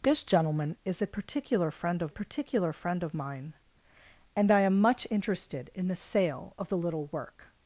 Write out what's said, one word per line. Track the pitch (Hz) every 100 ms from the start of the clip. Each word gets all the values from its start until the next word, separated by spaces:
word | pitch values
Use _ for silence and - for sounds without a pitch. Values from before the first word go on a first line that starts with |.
This | 269 302
gentleman | - 180 160 151 147 165
is | 190 180
a |
particular | 202 - - 294 - 220 165
friend | - 175 175
of | 160
particular | - 208 - 285 240 175
friend | 156 175 180
of | 170
mine, | 156 139 139 147 - _ _ _ _ - - _ -
and | 202
I | 202
am | 196 196
much | 220 254 -
interested | 208 202 180 - 135 123
in | - 180
the | 175
sale | - 208 175 131 - -
of | 185
the | 185
little | 170 160 143
work. | 156 123 - - _